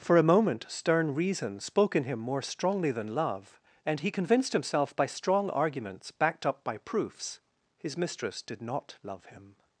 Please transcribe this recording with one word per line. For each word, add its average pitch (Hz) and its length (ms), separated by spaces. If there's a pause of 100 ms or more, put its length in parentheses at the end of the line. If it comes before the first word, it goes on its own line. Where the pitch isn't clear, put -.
For 170 160
a 165 60
moment 170 440
stern 160 460
reason 113 460
spoke - 360
in 147 100
him 123 120
more 123 240
strongly 185 480
than 107 240
love, 117 460 (260)
and 156 140
he 160 100
convinced 233 420
himself 147 440
by 143 100
strong 190 460
arguments, 131 580
backed - 340
up 139 200
by 117 160
proofs, - 600 (380)
his 143 180
mistress 170 460
did 110 200
not 120 420
love 98 220
him. 98 280 (280)